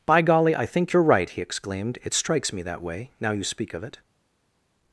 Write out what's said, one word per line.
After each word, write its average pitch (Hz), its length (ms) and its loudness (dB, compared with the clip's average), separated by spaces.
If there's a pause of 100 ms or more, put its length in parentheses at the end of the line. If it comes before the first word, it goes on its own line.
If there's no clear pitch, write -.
"By 165 160 6
golly, 160 320 4
I 123 100 -2
think 170 280 -2
you're 180 100 6
right," 110 260 6
he - 140 -8
exclaimed. 98 600 -8
"It - 120 -6
strikes - 360 -2
me 92 120 -8
that 85 180 -8
way, 87 380 -10
now 110 140 -2
you 101 100 -4
speak - 320 -8
of 85 80 -8
it. 131 160 -16 (920)